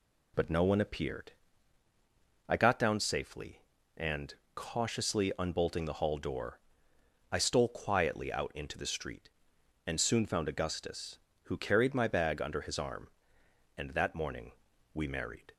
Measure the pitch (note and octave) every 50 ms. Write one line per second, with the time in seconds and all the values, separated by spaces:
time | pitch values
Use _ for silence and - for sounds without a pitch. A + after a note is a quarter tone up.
0 | _ _ _ _ _ _ _ - C#2+ D2 D#2+ E2 F2+ F#2 G2+ G#2 G2+ - - -
1 | D#2 C2 - - - - - _ _ _ _ _ _ _ _ _ _ _ _ _
2 | _ _ _ _ _ _ _ _ _ - F2+ F2+ - A#2 B2+ - B2 G#2+ G#2+ G#2
3 | - - - D2+ B1+ - - G#2+ G#2+ G#2 G2+ - _ _ _ _ _ _ _ -
4 | D#2+ D#2+ D2+ D2 C#2+ - - _ _ _ _ - - - - A#2+ A#2 A2+ - -
5 | A2 - - A2 G2 F#2+ - - F#2 F2+ E2 F2+ F2 E2 - F2 E2 D2+ D2 -
6 | E2 D2+ D2+ D2 - D2 C2+ B1 A#1+ - - _ _ _ _ _ _ _ _ _
7 | _ _ _ _ _ _ - - - - - B2+ A#2+ A2+ - - - - G2+ F#2+
8 | E2+ C#2 - - C2 C2+ G#1+ C2 D2 - - D2+ D2 C#2+ - - - - - -
9 | - C2+ A1 - _ - _ _ _ _ _ _ _ _ _ _ _ - E2 D#2
10 | - - B2 A#2 G#2+ - G#2+ F2 D2+ D2+ D2 - D#2+ D#2+ - - - - - -
11 | - - - - _ _ _ _ _ - - - - - G#2 G#2+ B2 C3+ C#3 C3
12 | A#2 A2 - F2+ E2 D#2+ D2+ C#2+ - D2 D2+ D2 - - D#2 - D2 C2+ A#1 G1+
13 | - - _ _ _ _ _ _ _ _ _ _ _ _ _ - D2 C2+ C2+ D#2
14 | E2+ - - E2 D#2 C#2+ B1 A#1+ A1+ A1+ - _ _ _ _ _ _ _ _ D2+
15 | D#2 C#2 C2+ C2 A#1+ A#1+ - - _ - -